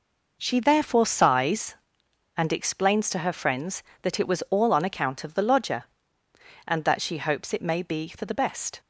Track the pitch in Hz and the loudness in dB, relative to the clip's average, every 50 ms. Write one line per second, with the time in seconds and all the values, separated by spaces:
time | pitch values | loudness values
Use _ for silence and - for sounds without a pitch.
0 | _ _ _ _ _ _ _ _ - - 247 247 214 277 302 302 294 - - 233 | _ _ _ _ _ _ _ _ -6 -2 0 2 4 4 4 4 2 4 4 4
1 | 226 - - - 180 147 131 127 131 147 170 - - - - _ _ _ _ _ | 4 4 4 6 6 6 6 4 2 0 -2 -2 -6 -12 -14 _ _ _ _ _
2 | _ _ _ _ _ _ _ - 165 156 165 - - - - - 190 190 208 214 | _ _ _ _ _ _ _ -2 0 0 0 -2 -2 -6 -4 0 2 2 2 2
3 | 214 - - 180 156 180 165 - - 147 131 127 151 185 - - _ _ - _ | 0 -2 -4 -2 -4 -4 -6 -2 -2 -2 -2 -2 -6 -8 -10 -12 _ _ -20 _
4 | - 180 - - - - 185 - - _ 190 202 226 240 185 147 165 196 - - | -6 -4 -2 -2 -2 -2 -2 -4 -2 _ 0 2 2 2 2 2 2 -2 -2 -2
5 | 151 131 151 - - 156 160 - 202 220 262 269 220 - 127 117 - _ _ _ | -2 -2 -2 -6 -12 -4 -2 -2 2 4 2 2 2 -2 -6 -6 -6 _ _ _
6 | _ _ _ _ _ _ _ _ _ - - - _ - 165 160 151 156 143 - | _ _ _ _ _ _ _ _ _ -20 -20 -20 _ -4 -4 0 2 0 0 0
7 | - - 170 151 - 156 147 - - - - - - 170 165 175 175 _ 165 156 | -2 -6 -6 -4 -2 -2 -2 -2 -2 -6 -6 -4 -2 -2 -2 -4 -4 _ -4 -6
8 | 156 170 - - - 190 226 - 269 - - - - - - - _ | -6 -8 -10 -12 -8 -6 -2 -2 -2 -2 -4 -8 -10 -10 -10 -12 _